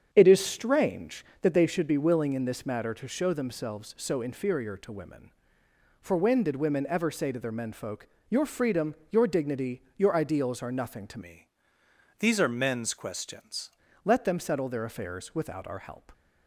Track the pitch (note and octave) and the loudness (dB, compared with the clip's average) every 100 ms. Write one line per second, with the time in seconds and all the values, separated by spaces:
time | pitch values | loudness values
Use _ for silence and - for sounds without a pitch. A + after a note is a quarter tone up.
0 | _ - F#3 F#3+ - - A3+ C#4+ F#3 F#2 | _ 10 10 10 6 -4 0 2 2 -2
1 | D#2+ - - _ F#3+ F3 E3 - D#3 C#3+ | -12 -16 -20 _ 2 4 4 2 0 2
2 | D#3 E3+ C#3+ C3 B2+ B2 C#3 A#2+ A2+ A2 | 4 2 2 0 -2 -4 -4 -4 -4 -6
3 | B2+ - F3+ D3+ B2+ - A#2+ G#2 G#2 - | -10 -4 -2 -2 -6 -6 -8 -8 -12 -12
4 | - C#3 A#2+ A#2 G3+ D#3+ G#2+ F#2+ - G2 | -6 -4 -4 -4 -2 -2 -4 -10 -12 -14
5 | A2 - - _ _ _ _ _ _ _ | -14 -18 -20 _ _ _ _ _ _ _
6 | - F3+ G#3 C4 E3 C3 D#3 C#3+ C#3 F3 | -2 0 2 2 0 0 0 0 0 -2
7 | E3 - C#3+ B2 A#2 A2+ A2+ - A2 G#2+ | -2 -2 -4 -4 -6 -6 -8 -8 -10 -10
8 | - _ _ A#3 D4+ - A#3+ F3 D#3 D3+ | -14 _ _ -2 -2 -2 0 0 -2 -6
9 | _ G#3+ A#3 E3+ C#3+ C3+ B2+ B2 _ - | _ 2 2 2 0 -4 -4 -6 _ 0
10 | G3 E3+ D3 D3+ B2+ B2 B2 C3 B2 A2+ | 2 2 2 0 0 -2 -4 -4 -6 -8
11 | G2 A2+ F2 E2+ _ _ _ _ _ _ | -12 -14 -16 -20 _ _ _ _ _ _
12 | _ _ A3 G#3+ C#3+ A#2+ C3+ B2 A2+ - | _ _ 0 4 2 2 0 0 -6 -8
13 | G2+ F2+ - G#2+ _ - - _ _ _ | -8 -10 -12 -14 _ -14 -14 _ _ _
14 | F#3 B3+ - - - C#3+ C3 A#2+ A2+ - | 0 2 2 -4 -2 -4 -2 -4 -6 -8
15 | F#2 F2+ - D#3+ D#3 F#2+ F#2 F#2+ - - | -8 -8 -8 -8 -8 -10 -10 -12 -12 -18
16 | - _ _ _ | -20 _ _ _